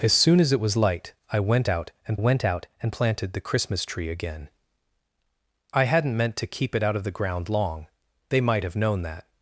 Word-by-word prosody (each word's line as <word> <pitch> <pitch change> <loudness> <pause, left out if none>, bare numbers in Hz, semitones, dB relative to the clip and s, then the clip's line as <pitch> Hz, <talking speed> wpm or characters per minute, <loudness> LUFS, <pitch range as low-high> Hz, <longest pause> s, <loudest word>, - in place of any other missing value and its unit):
As 110 - +5
soon 170 +2 +8
as 155 -5 +4
it 135 - +4
was 110 -2 0
light, 105 -6 +1 0.2
I 110 - +1
went 115 +3 +2
out 85 -5 -1 0.2
and 110 - -2
went 120 +5 +2
out 90 0 -1 0.2
and 115 - -2
planted 110 -5 -2
the - - -5
Christmas - - -1
tree 85 -2 -6
again. 80 -3 -8 1.3
I 135 - +5
hadn't 140 -4 +2
meant 115 -1 0
to - - -3
keep 130 -3 -4
it 115 - +1
out 105 0 +1
of 100 - -5
the 100 - -3
ground 90 -1 -4
long: 85 -7 -2 0.4
they 130 - +4
might 115 -4 +2
have 90 +1 -6
known 105 -4 0
that.' 80 -1 -10
105 Hz, 215 wpm, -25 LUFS, 90-120 Hz, 1.3 s, soon